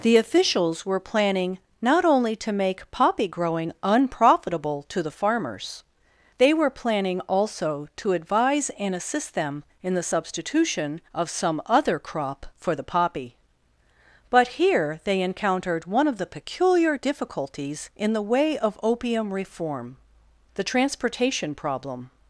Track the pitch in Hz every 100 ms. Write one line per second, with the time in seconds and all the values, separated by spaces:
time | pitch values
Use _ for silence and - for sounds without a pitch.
0 | 226 233 285 330 370 214 170 165 196 190
1 | - 220 202 190 180 185 _ _ 233 330
2 | 359 269 233 220 - 202 190 185 - -
3 | 269 262 196 170 170 165 165 - 196 226
4 | 262 - 233 339 - 165 147 143 - 190
5 | 156 - 202 233 139 98 - - _ _
6 | _ _ _ _ 262 320 294 - 240 208
7 | 190 180 - 190 214 - 160 143 147 -
8 | 214 175 160 208 254 294 269 - 202 180
9 | - 302 - - 151 147 - _ 185 185
10 | 165 170 160 - 160 311 320 - 147 156
11 | _ 156 170 - 175 156 - 240 - 160
12 | - 160 135 139 - _ - 147 131 175
13 | 175 160 123 _ _ _ _ _ _ _
14 | _ _ _ 247 247 - 370 285 151 160
15 | - 196 185 185 208 185 185 165 170 214
16 | 302 214 175 147 - - 370 359 330 285
17 | 262 285 262 - 139 - 143 151 - -
18 | 214 220 208 247 311 294 214 - 220 233
19 | 247 226 214 190 190 - 160 135 120 131
20 | _ _ _ _ _ - 190 254 269 -
21 | 240 - 247 - 156 147 151 131 139 123
22 | 127 _